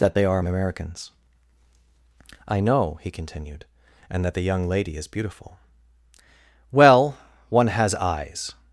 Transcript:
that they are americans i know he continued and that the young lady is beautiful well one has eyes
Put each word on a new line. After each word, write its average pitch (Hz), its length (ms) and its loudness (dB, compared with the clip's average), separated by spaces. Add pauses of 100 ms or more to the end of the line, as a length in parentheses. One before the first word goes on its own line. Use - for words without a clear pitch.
that 98 140 0
they 101 100 2
are 95 160 0
americans 90 720 -6 (1400)
i 101 140 -2
know 101 420 0
he 92 80 -8
continued 76 540 -12 (440)
and 90 160 -4
that 87 100 -2
the 90 80 -2
young 92 260 0
lady 92 280 -2
is 76 120 -10
beautiful - 500 -10 (1120)
well 139 460 6 (320)
one 120 180 4
has 104 300 0
eyes 80 580 -6 (180)